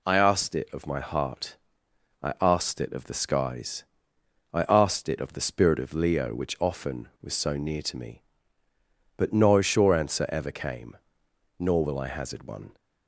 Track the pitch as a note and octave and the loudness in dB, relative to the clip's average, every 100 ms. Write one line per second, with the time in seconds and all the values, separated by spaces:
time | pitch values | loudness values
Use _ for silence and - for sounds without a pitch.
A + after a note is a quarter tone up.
0 | F#2+ F#2+ G2+ G2 - D#2+ - C#2 D2 C#2+ | 2 6 6 4 -2 -4 -6 -10 -6 -6
1 | - D#2 C2+ B1 - - _ _ _ _ | -2 -2 -2 -6 -14 -14 _ _ _ _
2 | _ _ C#2 - F#2 F2 - - C2 C2 | _ _ -8 2 4 4 0 -4 -6 -6
3 | - - - C#2 C2 B1 - - _ _ | -8 -8 0 0 0 -6 -10 -12 _ _
4 | _ _ _ _ _ E2 F2 G#2 G2+ - | _ _ _ _ _ -4 4 4 4 0
5 | - - C#2 - - - F2 D2+ B1+ D#2 | -4 -4 -6 -6 -8 4 4 4 -2 -2
6 | E2+ D#2+ B1 A#1 B1+ - F2+ F2 C#2+ B1 | 0 0 -2 -6 -8 -2 -2 -2 -8 -8
7 | A#1 _ C#2 - D#2 C#2+ D2+ D#2 - B1+ | -12 _ -10 -4 -4 -2 -4 -4 -6 -8
8 | A#1 A#1 _ _ _ _ _ _ _ _ | -12 -16 _ _ _ _ _ _ _ _
9 | _ - F#2 G#2+ G#2+ G2+ F#2+ - G2 E2+ | _ -4 0 6 6 6 4 4 4 4
10 | D2+ - D2 D#2 C#2 - D2 A#1+ A#1 - | 0 -4 -4 -4 -6 -8 -8 -8 -14 -20
11 | _ _ _ _ _ _ F2+ E2+ D2 C#2 | _ _ _ _ _ _ 2 2 0 -4
12 | C2+ D#2 C2 C2+ B1+ G#1 G1+ _ _ _ | -6 -8 -10 -12 -12 -14 -14 _ _ _